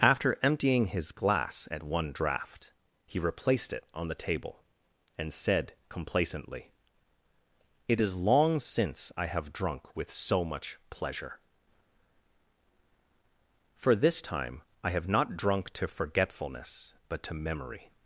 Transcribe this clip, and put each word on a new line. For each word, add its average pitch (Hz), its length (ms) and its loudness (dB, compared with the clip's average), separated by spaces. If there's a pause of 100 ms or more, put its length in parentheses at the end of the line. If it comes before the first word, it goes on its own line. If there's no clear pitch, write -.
After 131 400 4
emptying 135 460 4
his 85 240 -4
glass 95 580 4
at 78 140 -6
one 76 280 0
draught, - 600 -4 (340)
he - 140 -4
replaced 85 520 0
it - 220 -6
on 82 140 -6
the 80 80 -4
table, - 480 -6 (520)
and 80 160 -6
said 85 440 0 (140)
complacently, - 840 -4 (1160)
"It 113 140 2
is 98 140 0
long 139 440 4
since - 560 -2
I 87 120 -4
have 76 260 -4
drunk 78 420 -4
with 78 140 -6
so - 340 0
much 78 360 -8 (100)
pleasure; - 500 -8 (2250)
for 123 200 4
this 135 280 4
time 67 400 -6 (200)
I - 60 0
have 87 180 -2
not 113 300 2
drunk 98 360 0
to - 140 -4
forgetfulness, - 1080 -4 (120)
but 80 160 -6
to - 120 -6
memory." 78 560 -8 (140)